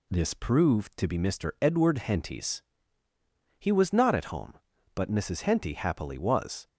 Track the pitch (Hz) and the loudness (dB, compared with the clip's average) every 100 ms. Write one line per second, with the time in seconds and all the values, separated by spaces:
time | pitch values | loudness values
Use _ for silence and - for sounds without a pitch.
0 | _ 90 80 - - 127 170 110 - - | _ -2 -2 -4 0 4 4 2 -2 -4
1 | 87 85 95 - 80 - 147 170 165 139 | -2 0 -2 -2 -8 0 0 4 2 2
2 | - 95 - 60 - - _ _ _ _ | 0 -2 -2 -8 -8 -10 _ _ _ _
3 | _ _ _ _ _ _ 202 196 190 214 | _ _ _ _ _ _ 2 4 4 4
4 | 254 110 - 71 50 - _ _ _ - | 4 2 -4 -10 -10 -18 _ _ _ -4
5 | 92 107 - 87 - 226 80 69 90 - | 0 0 0 -4 0 0 -2 -4 -4 -4
6 | 76 67 95 127 - - - | -6 -4 0 0 -2 -14 -16